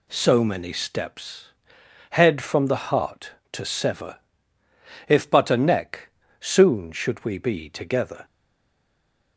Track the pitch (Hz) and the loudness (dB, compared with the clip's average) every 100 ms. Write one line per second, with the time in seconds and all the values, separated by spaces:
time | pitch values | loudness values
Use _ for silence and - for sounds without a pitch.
0 | _ - - 123 113 95 87 - - - | _ -2 2 4 2 -4 -8 -10 -8 -8
1 | 78 - - - - _ _ - - - | -8 -12 -18 -18 -20 _ _ -20 -20 -20
2 | - - 170 147 - 151 135 131 - 131 | -6 4 4 4 -2 0 0 -2 0 -2
3 | 76 - - - _ - 101 - 131 92 | -2 -8 -20 -20 _ -12 -8 -4 -4 -4
4 | 85 - _ _ _ _ _ _ - - | -12 -16 _ _ _ _ _ _ -20 -20
5 | - 147 - 147 131 120 147 120 82 - | 2 2 6 2 4 2 2 0 -2 -18
6 | - _ _ _ - - 190 110 82 - | -20 _ _ _ -2 6 6 4 -6 -6
7 | - - 117 95 123 92 78 - - 127 | -6 -6 -8 -6 -4 -6 -10 -14 -4 -4
8 | 110 - - _ _ _ _ _ _ _ | -4 -10 -20 _ _ _ _ _ _ _
9 | _ _ _ | _ _ _